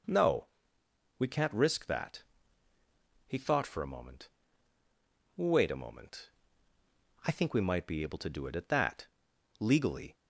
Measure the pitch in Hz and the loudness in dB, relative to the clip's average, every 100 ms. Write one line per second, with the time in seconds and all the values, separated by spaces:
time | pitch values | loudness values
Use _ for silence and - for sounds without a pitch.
0 | - 196 160 67 - _ _ _ _ _ | 2 4 4 2 -6 _ _ _ _ _
1 | _ _ 131 147 151 104 156 - - 64 | _ _ -2 0 0 4 4 2 -4 -4
2 | - - _ _ _ _ _ _ _ _ | -4 -14 _ _ _ _ _ _ _ _
3 | _ _ _ 131 - 147 - - 71 64 | _ _ _ -6 0 0 0 -6 -6 -8
4 | 62 64 - _ _ _ _ _ _ _ | -12 -16 -20 _ _ _ _ _ _ _
5 | _ _ _ - 175 165 92 67 60 58 | _ _ _ -4 4 4 4 0 -6 -14
6 | - - - _ _ _ _ _ _ _ | -16 -18 -20 _ _ _ _ _ _ _
7 | _ _ - - 165 120 92 90 - 80 | _ _ -4 0 0 2 2 0 -2 -4
8 | 78 76 - 73 67 82 - 143 78 - | -4 -4 -6 -6 -4 -6 -2 0 0 -4
9 | - _ _ _ _ _ 110 151 120 67 | -20 _ _ _ _ _ 2 4 2 -4
10 | 90 - | -10 -18